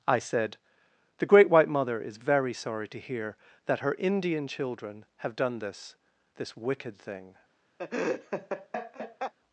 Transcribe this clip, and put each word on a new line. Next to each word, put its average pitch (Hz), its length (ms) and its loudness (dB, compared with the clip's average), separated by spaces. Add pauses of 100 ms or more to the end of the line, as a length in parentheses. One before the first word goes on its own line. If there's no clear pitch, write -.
I 131 100 4
said, 110 400 -2 (600)
"The - 80 -2
Great 202 220 10
White 160 200 8
Mother 127 300 0
is 107 180 -10
very 131 360 2
sorry 110 340 -6
to 120 120 -12
hear 110 380 -8 (300)
that 127 120 0
her 139 200 0
Indian 175 480 0
children 113 580 -8 (120)
have 123 180 -6
done 123 240 -2
this 101 360 -10 (420)
this - 180 -10
wicked 123 440 -6
thing. 95 400 -14 (2250)